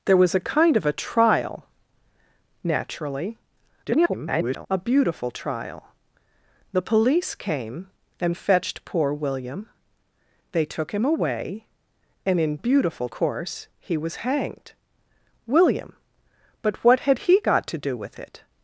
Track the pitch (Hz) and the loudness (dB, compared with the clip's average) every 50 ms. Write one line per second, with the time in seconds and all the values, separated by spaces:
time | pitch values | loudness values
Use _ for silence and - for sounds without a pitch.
0 | _ - 190 180 185 180 - 185 - - - 302 330 339 269 214 151 147 147 - | _ 4 6 6 6 4 2 -2 -2 0 0 2 4 4 4 2 0 0 -4 -4
1 | - - - 233 226 226 180 135 - 110 - - - _ _ _ _ _ _ _ | -10 -2 2 2 4 4 4 2 0 -4 -8 -12 -16 _ _ _ _ _ _ _
2 | _ _ _ _ _ _ _ _ _ _ _ _ - 170 156 120 127 - - - | _ _ _ _ _ _ _ _ _ _ _ _ -4 -2 -2 -2 -4 -6 -10 -8
3 | 160 143 139 135 160 214 226 _ _ _ _ _ _ _ _ _ _ - - 285 | -8 -6 -6 -4 -6 -6 -8 _ _ _ _ _ _ _ _ _ _ 0 2 2
4 | 349 - - 110 139 170 - 160 175 - - - - _ 190 185 - 233 254 277 | 2 2 0 -6 -4 -4 -2 -2 -2 -2 -4 -6 -4 _ -6 -4 -2 0 2 2
5 | 262 180 - - 123 123 - - - 151 127 117 117 101 - 80 - - _ _ | 2 2 -2 -2 -6 -6 -6 -6 -8 -6 -6 -6 -8 -10 -10 -12 -16 -20 _ _
6 | _ _ _ _ _ _ _ _ _ _ _ _ _ _ - 185 185 - 226 220 | _ _ _ _ _ _ _ _ _ _ _ _ _ _ -4 -4 0 2 2 4
7 | 220 247 294 349 349 - - _ - - 160 135 117 110 120 160 196 - _ _ | 4 4 2 2 0 -4 -10 _ -4 -4 -4 -4 -4 -6 -8 -10 -12 -14 _ _
8 | _ _ _ _ 175 170 170 - - - 190 180 - - - - _ - - 175 | _ _ _ _ -2 -2 -2 -2 2 2 2 2 2 -4 -10 -12 _ -4 -2 0
9 | 151 139 147 147 151 139 135 135 127 123 135 185 220 _ _ _ _ _ _ _ | 0 0 -2 -2 -4 -4 -4 -4 -6 -6 -8 -8 -10 _ _ _ _ _ _ _
10 | _ _ _ _ _ _ _ _ _ _ - 170 156 - - - 156 - - 202 | _ _ _ _ _ _ _ _ _ _ -2 -2 -2 -2 -2 -6 -4 -2 -2 0
11 | 220 277 330 262 175 143 120 110 - 131 190 220 _ _ _ _ _ _ _ _ | 0 0 2 0 0 -2 -2 -2 -4 -6 -8 -10 _ _ _ _ _ _ _ _
12 | _ _ _ _ _ 190 185 175 160 151 151 147 - 233 269 285 247 165 - - | _ _ _ _ _ 0 2 2 2 0 -2 -2 0 2 2 4 2 0 -2 -4
13 | 123 120 - - 180 147 117 120 170 - - - - _ _ _ _ - 170 151 | -6 -6 -2 -2 0 0 0 -4 -6 -8 -10 -14 -16 _ _ _ _ -4 -4 -2
14 | 151 165 - - - 247 277 294 196 113 - - _ - _ _ _ _ _ _ | -2 -6 -8 -6 -4 -2 -2 -2 -2 -4 -8 -10 _ -20 _ _ _ _ _ _
15 | _ _ _ _ _ _ _ _ _ 226 247 320 370 302 185 110 - - _ _ | _ _ _ _ _ _ _ _ _ 0 4 4 4 4 2 0 -6 -10 _ _
16 | _ _ _ _ _ _ _ _ _ _ _ _ - 214 208 - - 233 254 247 | _ _ _ _ _ _ _ _ _ _ _ _ -2 -2 -2 4 6 6 6 6
17 | - 277 269 - - - 359 415 - 214 165 127 - - - 147 - 143 127 113 | 4 2 2 2 4 4 4 4 4 2 2 2 0 -2 -8 -6 -4 -4 -4 -4
18 | 107 117 _ - - - - - _ _ _ _ | -8 -10 _ -14 -14 -14 -16 -20 _ _ _ _